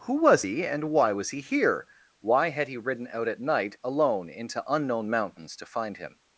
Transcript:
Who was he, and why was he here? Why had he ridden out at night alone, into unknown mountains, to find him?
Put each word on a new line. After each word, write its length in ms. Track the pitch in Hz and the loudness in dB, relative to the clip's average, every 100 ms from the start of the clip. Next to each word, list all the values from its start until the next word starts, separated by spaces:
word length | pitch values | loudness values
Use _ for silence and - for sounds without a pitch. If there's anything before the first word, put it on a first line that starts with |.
Who 100 | - | -2
was 260 | 285 320 180 | 4 6 6
he, 240 | 95 123 | 4 -2
and 260 | 165 147 151 | -4 -4 0
why 200 | 151 113 | 4 4
was 200 | 101 95 | 2 -4
he 100 | 139 | -8
here? 480 | 139 285 185 78 - _ _ _ | -4 2 2 2 -6 _ _ _
Why 300 | 104 127 165 | 2 4 4
had 180 | 147 135 | -2 -4
he 80 | 127 | -4
ridden 320 | 113 120 120 | -4 -4 -6
out 140 | 117 113 | -4 -2
at 140 | 101 | -2
night 380 | 131 139 101 - | 0 0 0 -6
alone, 460 | 127 139 147 104 85 | -6 2 2 2 -4
into 340 | 95 117 117 - | -12 -8 -8 -2
unknown 420 | 151 139 113 107 | -2 0 -2 0
mountains, 460 | 117 98 85 80 - | -2 -2 -8 -16 -16
to 100 | - | -8
find 300 | - 104 90 | -6 -6 -8
him? 240 | 76 _ _ | -12 _ _